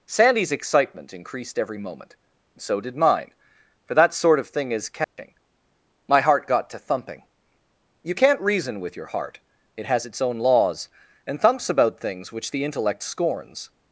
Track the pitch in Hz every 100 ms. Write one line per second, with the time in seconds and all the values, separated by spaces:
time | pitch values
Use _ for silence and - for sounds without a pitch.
0 | _ - 240 233 165 143 - 151 139 85
1 | 71 92 85 127 117 - 107 104 101 67
2 | - _ _ _ _ _ - 104 117 127
3 | 160 95 - _ _ _ _ _ _ 123
4 | 170 - 165 147 123 - 131 113 104 -
5 | 156 - - _ _ _ _ _ _ _
6 | - 139 143 143 - 120 - 107 _ 135
7 | - 71 _ _ _ _ _ _ _ _
8 | 165 180 269 285 196 202 127 104 87 -
9 | 78 92 69 - _ _ _ - 107 127
10 | 113 - 127 117 123 123 98 82 - _
11 | _ _ - 143 220 262 - 143 117 -
12 | 110 92 92 113 - 139 147 139 107 98
13 | - - 170 104 58 - - _ _